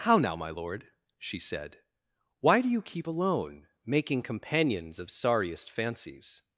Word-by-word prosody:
"How 230 0 +9
now, 80 - +2
my 80 -1 -6
lord?" 85 +1 -7 0.3
she - - -5
said. - - -6 0.6
"Why 225 - +8
do 255 - 0
you 240 -2 +2
keep 170 -4 -8
alone, 165 - -1 0.2
making 140 0 +1
companions 110 - 0
of 90 - -10
sorriest 110 -9 +1
fancies? 115 -11 -4
120 Hz, 145 wpm, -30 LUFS, -, 0.6 s, How